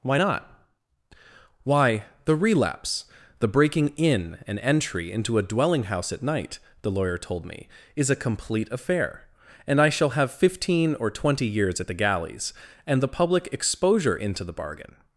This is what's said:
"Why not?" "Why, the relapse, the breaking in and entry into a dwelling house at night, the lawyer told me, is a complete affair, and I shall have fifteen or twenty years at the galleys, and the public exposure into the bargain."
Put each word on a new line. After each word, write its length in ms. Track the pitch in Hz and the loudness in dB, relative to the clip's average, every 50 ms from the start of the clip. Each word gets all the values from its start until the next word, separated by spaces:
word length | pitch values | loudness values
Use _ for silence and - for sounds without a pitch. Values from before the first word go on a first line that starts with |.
"Why 160 | - 131 135 | 0 0 2
not?" 500 | 147 185 202 131 - - - - _ _ _ _ _ _ _ _ _ _ _ - _ - - - - - _ _ _ _ | 2 2 0 0 -4 -6 -12 -20 _ _ _ _ _ _ _ _ _ _ _ -20 _ -20 -20 -20 -20 -20 _ _ _ _
"Why, 420 | 131 143 143 139 123 113 107 107 - - _ _ | 2 4 4 4 4 2 0 -4 -10 -20 _ _
the 140 | - 156 | 0 2
relapse, 680 | 156 185 226 214 151 107 80 - - - - - - - _ - - - - _ _ | 4 4 4 4 4 2 0 -2 -6 -8 -6 -6 -6 -8 _ -20 -20 -20 -20 _ _
the 100 | 120 107 | -2 2
breaking 400 | 98 139 151 151 - 165 147 147 - | 4 4 4 4 4 0 0 0 0
in 400 | - 160 165 135 98 85 82 80 - - | 2 2 2 2 2 -2 -6 -12 -14 -8
and 100 | - 104 101 | -8 -8 -4
entry 520 | - 131 143 156 - - - 90 85 85 | 0 2 2 2 0 -2 -6 -6 -6 -4
into 260 | 95 113 107 117 113 | -4 -4 -2 0 0
a 60 | 107 98 | 0 0
dwelling 400 | 92 110 113 139 170 175 143 110 | 0 0 0 2 2 2 0 -2
house 300 | 95 107 87 92 - - | -2 -4 -4 -4 -6 -8
at 100 | - 117 | -6 -4
night, 360 | 139 160 131 82 - - - - - - - - | -4 -4 -4 -6 -8 -12 -18 -18 -20 -20 -6 -4
the 80 | 107 | -2
lawyer 260 | 95 95 95 90 87 | -2 0 0 -2 -2
told 280 | 87 - - 92 85 85 | -4 -6 -6 -8 -8 -6
me, 220 | 85 78 - - - - - - - _ | -12 -14 -16 -18 -20 -20 -20 -20 -12 _
is 120 | 151 139 131 | -2 0 0
a 160 | 135 - - | 0 0 0
complete 460 | 127 107 - - - 113 110 113 - | -4 -4 -4 -4 -2 -2 -2 -2 -2
affair, 540 | 120 123 - - 180 175 113 - - - - _ _ _ _ - - - - | -6 -8 -4 -2 -2 -2 -2 -4 -6 -14 -20 _ _ _ _ -20 -20 -14 -4
and 140 | - 143 143 | 0 4 4
I 80 | 151 156 | 4 4
shall 220 | 143 - 160 143 | 4 2 0 0
have 200 | 120 151 139 127 | 2 0 0 0
fifteen 640 | - - 185 180 180 - - - 175 165 165 160 147 | 2 2 2 2 2 0 -2 0 2 2 2 0 0
or 140 | - 117 107 | 0 -2 -4
twenty 360 | - - - 147 139 135 135 | -4 0 0 0 2 2 0
years 360 | 110 104 107 101 92 87 - | -2 2 2 2 2 0 -2
at 80 | 90 | -6
the 80 | - 92 | -6 -2
galleys, 580 | 87 104 101 98 87 82 80 - - - - - - - - - - _ | 0 0 0 0 0 -4 -6 -10 -10 -10 -10 -10 -14 -20 -20 -20 -16 _
and 160 | - 139 131 | 0 0 0
the 60 | 135 | 0
public 420 | 127 - - 175 170 180 180 - - | 0 2 0 2 2 2 0 0 -2
exposure 640 | - - - - - - - 185 214 220 160 123 87 | -8 -4 -4 -4 -2 0 2 2 4 4 2 0 0
into 280 | - 104 101 95 - 95 | 0 -2 -4 -4 -4 -6
the 100 | 87 82 | -8 -8
bargain." 440 | - - 73 78 76 - - - _ _ _ _ | -8 -8 -10 -10 -12 -16 -20 -20 _ _ _ _